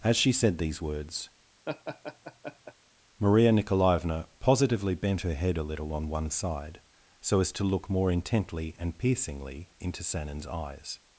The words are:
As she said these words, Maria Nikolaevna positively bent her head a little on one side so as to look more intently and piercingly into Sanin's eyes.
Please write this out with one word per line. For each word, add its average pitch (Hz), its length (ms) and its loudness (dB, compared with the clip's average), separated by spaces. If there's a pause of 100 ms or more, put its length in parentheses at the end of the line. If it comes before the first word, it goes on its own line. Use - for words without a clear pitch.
As 117 140 4
she - 140 4
said 107 260 4
these 80 240 -2
words, 76 500 -6 (1900)
Maria 110 320 6
Nikolaevna 90 760 2 (120)
positively 117 560 2
bent 98 260 -2
her 87 140 -2
head 85 240 0
a 80 60 -2
little 78 320 -6
on 78 140 -4
one 78 200 -2
side 80 520 -6 (400)
so 98 200 2
as 90 100 0
to - 120 -4
look 95 260 0
more 95 220 2
intently 87 680 -2
and 85 200 -4
piercingly 73 800 -4
into 90 240 -6
Sanin's 73 440 -6
eyes. 76 520 -10 (200)